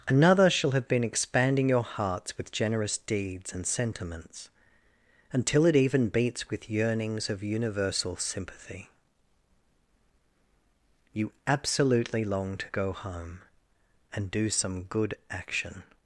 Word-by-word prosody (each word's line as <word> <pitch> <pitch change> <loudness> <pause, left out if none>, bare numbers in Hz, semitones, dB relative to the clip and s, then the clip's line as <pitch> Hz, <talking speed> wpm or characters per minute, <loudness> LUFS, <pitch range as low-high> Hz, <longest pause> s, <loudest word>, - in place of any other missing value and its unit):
Another 180 +8 +8
shall 160 -4 +2
have 135 -2 0
been 125 -1 +2
expanding 130 +4 +2
your 125 -2 +4
hearts 100 -4 -5
with - - -10
generous 105 -1 -1
deeds 100 -3 -5
and 90 0 -8
sentiments, 90 -5 -4 0.8
until 140 +5 +3
it 170 -3 +6
even 135 -3 +4
beats 120 +3 -1
with 105 +1 -8
yearnings 110 0 -1
of 105 -2 -5
universal 105 -3 -2
sympathy; - - -7 2.2
you 110 0 -3 0.2
absolutely 125 -5 +2
long 95 -1 -4
to - - -6
go 95 -1 -2
home, 90 -2 -11 0.7
and 100 -3 -6
do 110 +1 0
some 95 -2 0
good 110 +3 -3
action. - - -5
110 Hz, 120 wpm, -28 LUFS, 95-125 Hz, 2.2 s, Another